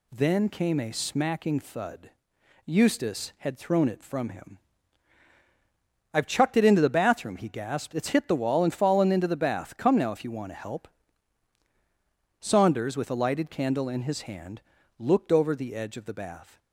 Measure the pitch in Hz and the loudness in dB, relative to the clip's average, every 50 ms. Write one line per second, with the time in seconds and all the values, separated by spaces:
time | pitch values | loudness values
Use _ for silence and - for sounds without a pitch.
0 | _ _ 135 113 139 156 180 202 208 202 - - 175 170 165 143 117 110 113 - | _ _ -4 -2 0 0 2 0 0 -2 -4 -4 -2 -2 -2 -2 -4 -6 -8 -8
1 | - - - 143 151 160 165 151 - 160 151 135 - - - 117 101 85 - - | -8 -4 -4 -4 -4 -4 -6 -6 -4 -4 -4 -4 -4 -8 -12 -10 -10 -10 -12 -16
2 | - - _ _ _ _ _ _ _ _ _ _ _ - 156 196 240 220 - - | -20 -20 _ _ _ _ _ _ _ _ _ _ _ 0 2 4 4 4 2 0
3 | 127 110 95 - - - _ _ - 143 135 - - - 175 170 156 120 101 - | -6 -6 -6 -8 -12 -14 _ _ -8 -8 -8 -8 -4 0 2 2 2 2 0 -6
4 | - - - 135 120 110 95 - - - 101 _ _ _ _ _ _ _ _ _ | -14 -10 -8 -6 -6 -6 -10 -14 -18 -20 -20 _ _ _ _ _ _ _ _ _
5 | _ _ _ _ _ _ _ _ _ _ _ _ _ _ _ _ _ _ _ _ | _ _ _ _ _ _ _ _ _ _ _ _ _ _ _ _ _ _ _ _
6 | _ _ - 156 147 - - - 262 262 - 226 214 214 208 185 151 131 123 165 | _ _ -2 -2 -2 0 4 4 4 6 6 4 6 6 6 6 4 4 2 2
7 | 185 233 247 - - 113 92 87 117 107 - 117 104 107 135 147 - - - 160 | 2 2 2 0 -4 -10 -10 -10 -12 -12 -10 -10 -8 -6 -6 -8 -8 -8 -8 -8
8 | - - - 285 - - 180 131 113 113 131 160 180 170 - - 208 190 190 196 | -4 2 0 0 2 2 -2 0 0 0 2 2 2 2 2 2 2 4 4 4
9 | 190 190 190 185 180 170 175 143 160 143 113 92 - - - - - 240 277 220 | 4 4 4 2 2 0 0 0 0 -2 -2 -4 -6 -10 -16 0 2 2 4 4
10 | 131 110 104 - - 123 113 110 104 95 90 - - 101 120 170 - _ _ _ | 0 -2 -4 -8 -10 -10 -8 -8 -10 -10 -12 -12 -10 -10 -10 -10 -12 _ _ _
11 | _ _ _ _ _ _ _ _ _ _ _ _ _ _ _ _ _ _ _ _ | _ _ _ _ _ _ _ _ _ _ _ _ _ _ _ _ _ _ _ _
12 | _ _ _ _ _ _ _ _ - - - 208 196 185 139 120 113 135 127 139 | _ _ _ _ _ _ _ _ -2 4 6 6 6 6 4 2 -2 -4 -4 -4
13 | 120 - 131 120 123 123 143 151 160 156 - - 139 131 131 139 135 127 120 127 | -4 -4 -2 0 0 0 0 -2 -6 -8 -6 -4 -2 -2 -2 -2 -2 -4 -4 -6
14 | 123 147 147 - - - 104 87 82 90 104 - _ _ _ _ _ _ _ _ | -4 -4 -6 -6 -8 -12 -12 -12 -12 -14 -16 -16 _ _ _ _ _ _ _ _
15 | 113 127 180 196 _ - 165 156 151 156 151 131 135 120 107 110 110 107 - 127 | 0 0 0 0 _ 2 2 2 2 0 -4 -6 -6 -8 -6 -8 -8 -8 -10 -12
16 | 107 - 104 104 101 87 85 85 - _ _ _ _ _ | -12 -12 -10 -10 -10 -12 -12 -16 -20 _ _ _ _ _